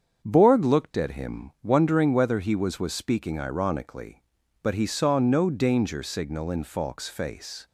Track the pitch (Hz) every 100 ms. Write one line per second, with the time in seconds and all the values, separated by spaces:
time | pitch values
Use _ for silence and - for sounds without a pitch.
0 | _ _ 113 131 220 262 139 147 - -
1 | 71 67 62 57 64 _ 101 139 160 160
2 | 151 127 123 113 98 101 95 - 87 -
3 | - 117 - 78 67 76 95 76 62 64
4 | 55 - _ _ _ _ 113 98 107 -
5 | 151 139 123 139 185 123 127 123 101 73
6 | - - 76 78 80 87 76 - 73 -
7 | - - 78 53 - - -